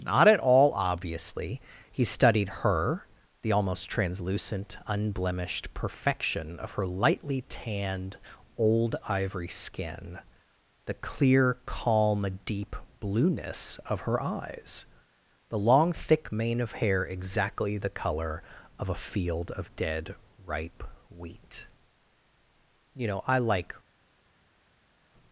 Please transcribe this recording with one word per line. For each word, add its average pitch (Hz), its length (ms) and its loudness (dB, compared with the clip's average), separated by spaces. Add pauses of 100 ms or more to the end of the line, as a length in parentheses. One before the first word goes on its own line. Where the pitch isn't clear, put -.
Not 117 240 6
at 214 120 8
all 131 340 6
obviously, 87 880 -2 (300)
he - 120 0
studied 110 460 6
her: 101 560 0 (380)
the 110 80 0
almost 98 380 2
translucent, 95 880 -2 (100)
unblemished 95 880 -2
perfection - 840 -4
of - 120 -8
her 98 160 -2
lightly 127 540 0
tanned, 95 760 -6 (400)
old 113 380 4 (120)
ivory 95 420 -2
skin; 85 680 0 (680)
the - 100 -6
clear, 131 720 2
calm, 104 760 0
deep 104 300 -4 (240)
blueness 110 840 0
of 98 160 -2
her 117 180 -2
eyes; - 680 -4 (640)
the 110 100 -2
long, 139 340 4
thick - 380 0
mane 117 300 -2
of 120 120 -4
hair 95 320 0
exactly 98 720 -2
the 98 120 -4
color 80 520 -4 (380)
of 92 100 -4
a 87 60 -2
field 87 560 -4
of - 240 -10
dead 80 400 -6 (300)
ripe 80 360 -8 (280)
wheat. - 580 -12 (1300)
"You 127 100 -4
know, 98 220 -2
I 127 100 4
like 110 360 0 (1600)